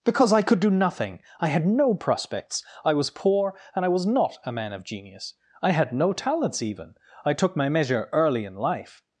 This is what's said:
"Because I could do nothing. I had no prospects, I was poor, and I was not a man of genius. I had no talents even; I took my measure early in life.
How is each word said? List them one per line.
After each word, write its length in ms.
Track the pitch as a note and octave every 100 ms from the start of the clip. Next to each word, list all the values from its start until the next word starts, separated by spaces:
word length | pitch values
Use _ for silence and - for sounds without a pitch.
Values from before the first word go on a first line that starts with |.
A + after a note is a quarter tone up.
"Because 300 | - A3+ A#3+
I 80 | G#3+
could 180 | G#3 G3+
do 120 | G#3
nothing. 480 | F#3+ F#3 - G#2 F2+ - -
I 100 | E3
had 180 | C#3+ E3
no 260 | A#3+ C#4
prospects, 680 | F#3 - A#2+ - G#2 - - - -
I 120 | D#3
was 160 | D3 C3+
poor, 420 | - G3 G3 G3 F#3+ -
and 100 | -
I 40 | F3+
was 180 | F3+ F#3
not 320 | B3+ - -
a 80 | -
man 220 | A#2 G#2+
of 100 | G2
genius. 520 | - G#2 G2 G2 - _ _ -
I 120 | F#3
had 200 | D#3+ D3
no 180 | B2+ F3
talents 520 | F#3 C4 D#4+ G#3+ -
even; 320 | A2 G2+ E2 _ _ -
I 100 | D3
took 220 | D3 F#3
my 140 | E3 C#3
measure 400 | D#3+ C3+ B2 -
early 320 | D3+ D#3+ A#2+
in 120 | G2+
life. 480 | F#2+ C3+ C#3 - - _ _